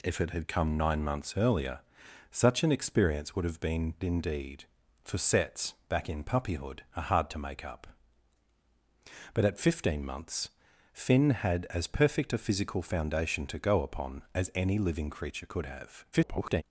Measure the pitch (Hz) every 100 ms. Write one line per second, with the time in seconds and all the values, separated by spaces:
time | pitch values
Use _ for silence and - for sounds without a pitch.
0 | 90 - 85 85 80 90 80 78 80 78
1 | 76 73 - 95 117 92 65 64 _ -
2 | - - - - 120 123 165 139 - -
3 | 90 73 73 98 85 80 82 80 80 80
4 | 92 87 82 73 67 69 - _ _ _
5 | - - - 101 78 - - - _ 82
6 | - 76 71 127 - 76 69 67 - -
7 | - 90 73 80 71 67 73 58 - -
8 | _ _ _ _ _ _ _ _ _ _
9 | - - - - 101 92 170 - - 76
10 | 69 67 82 - - _ _ _ _ -
11 | - 131 147 120 98 87 87 87 - -
12 | 147 - 143 117 - 98 98 95 - 87
13 | 78 78 82 - 73 80 101 101 69 -
14 | 67 67 - 87 92 92 92 104 92 78
15 | 76 - 76 - - 90 69 67 64 -
16 | - - 165 - - 85 -